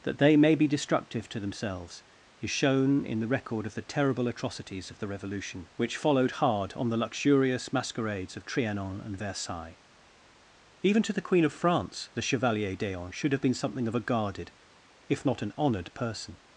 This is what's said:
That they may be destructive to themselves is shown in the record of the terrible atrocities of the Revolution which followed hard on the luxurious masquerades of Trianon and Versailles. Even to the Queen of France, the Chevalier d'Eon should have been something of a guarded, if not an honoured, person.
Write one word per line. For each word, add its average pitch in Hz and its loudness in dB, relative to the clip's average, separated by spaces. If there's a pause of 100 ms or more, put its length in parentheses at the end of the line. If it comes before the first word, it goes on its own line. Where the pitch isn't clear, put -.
That 135 -4
they 147 8
may 151 8
be 151 4
destructive 139 -2
to 120 -10
themselves 98 -8 (360)
is 107 -6
shown 135 4
in 113 -2
the 113 -2
record 113 -2
of 107 -8
the 113 -8
terrible 127 0
atrocities 107 -8
of - -16
the 110 -6
Revolution 98 -8
which 117 -2
followed 131 4
hard 104 0
on 120 0
the 113 0
luxurious 131 2
masquerades 107 -4
of - -14
Trianon 98 -4
and 101 -8
Versailles. 90 -8 (1040)
Even 208 6
to 214 0
the - -4
Queen 175 6
of 147 4
France, - 0
the 117 -2
Chevalier 107 0
d'Eon 92 -6
should 143 0
have 131 0
been 127 4
something 117 -2
of 107 -4
a 120 2
guarded, 104 -2 (560)
if - 0
not 127 2
an 107 -4
honoured, 117 0
person. 110 -8 (180)